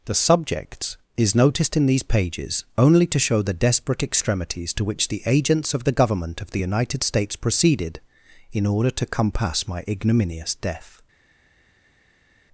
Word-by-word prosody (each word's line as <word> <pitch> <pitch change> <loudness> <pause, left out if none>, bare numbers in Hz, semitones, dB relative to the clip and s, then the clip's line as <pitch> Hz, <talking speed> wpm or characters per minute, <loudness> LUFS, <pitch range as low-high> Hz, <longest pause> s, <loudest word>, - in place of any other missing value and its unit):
The - - -4
subjects 165 -1 +1 0.2
is 115 -3 +2
noticed 145 +6 +3
in 150 - +4
these 130 -1 +2
pages 95 -7 -3
only 160 +9 +7
to 145 - 0
show 115 -5 +2
the 100 -1 -3
desperate 120 +7 +1
extremities 85 - -1
to 105 - -3
which 105 +1 0
the 105 - -6
agents 150 +5 +2
of 140 -4 -3
the 140 - +2
Government 105 -10 0
of 105 - -12
the 100 - -4
United 110 +8 -2
States 105 -2 -1
proceeded 115 - +1 0.5
in 100 -2 -2
order 105 +5 +1
to 125 - -4
compass 100 -9 -2
my 90 -2 -7
ignominious 105 -6 -1
death. - - -9
110 Hz, 155 wpm, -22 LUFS, 95-135 Hz, 0.5 s, only